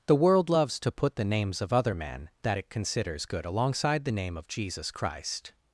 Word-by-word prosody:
The 150 - +9
world 180 +3 +6
loves 155 -8 +3
to 125 - 0
put 145 +3 -1
the 110 - -1
names 100 -3 0
of - - -4
other 120 -2 +4
men 75 -5 -7
that 100 - +1
it 95 - -7
considers 105 -5 -3
good - - -6
alongside 135 +6 +1
the 135 - -1
name 90 -5 -3
of 80 +1 -13
Jesus 90 -8 -4
Christ. - - -5
110 Hz, 210 wpm, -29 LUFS, 95-140 Hz, -, The